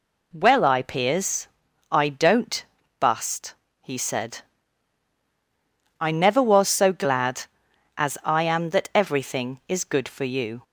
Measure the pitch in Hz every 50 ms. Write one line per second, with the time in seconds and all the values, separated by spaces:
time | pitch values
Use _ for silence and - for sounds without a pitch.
0 | _ _ _ _ _ _ - 156 165 226 269 254 175 139 131 127 - - - 143
1 | 123 123 151 185 196 - - - - _ _ _ _ _ _ _ _ _ 156 156
2 | 147 151 139 - 160 165 208 240 - - - - - _ _ _ _ _ _ _
3 | 135 123 113 - - - - - - - - _ _ _ _ _ _ - 131 123
4 | - - 135 110 107 117 - - _ _ _ _ _ _ _ _ _ _ _ _
5 | _ _ _ _ _ _ _ _ _ _ _ _ _ _ _ _ _ _ _ _
6 | 160 160 160 160 175 208 208 269 262 226 202 196 196 - - - 202 190 185 _
7 | 147 139 131 127 127 127 127 - - _ _ _ _ _ _ _ _ _ _ -
8 | 151 143 - - - 160 156 160 165 165 160 165 170 165 - 196 - - _ 214
9 | 196 - 143 139 127 - - 135 123 127 131 - _ - 185 180 - _ - 139
10 | 127 - - - 139 127 127 135 120 107 113 120 _ _